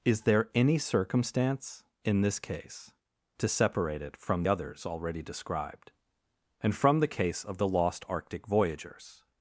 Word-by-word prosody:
Is 115 Hz, -3 st, +3 dB
there 110 Hz, 0 st, +4 dB
any 140 Hz, +7 st, +5 dB
circumstance 125 Hz, +2 st, 0 dB, 0.2 s
in 100 Hz, -2 st, +3 dB
this 100 Hz, 0 st, +1 dB
case -, -, -10 dB, 0.4 s
to -, -, 0 dB
separate 75 Hz, -3 st, +1 dB
it 75 Hz, 0 st, -11 dB
from 85 Hz, -, -1 dB
others 100 Hz, -, -2 dB
already 80 Hz, -1 st, -5 dB
described, -, -, -7 dB, 0.7 s
and 105 Hz, -1 st, +2 dB
from 140 Hz, +7 st, +5 dB
the 150 Hz, -, +4 dB
case 90 Hz, -, -2 dB
of 100 Hz, -2 st, -9 dB
the 100 Hz, -, +2 dB
lost 90 Hz, -2 st, 0 dB
Arctic -, -, -6 dB
voyagers 100 Hz, -7 st, -2 dB
100 Hz, 145 wpm, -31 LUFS, 85-125 Hz, 0.7 s, any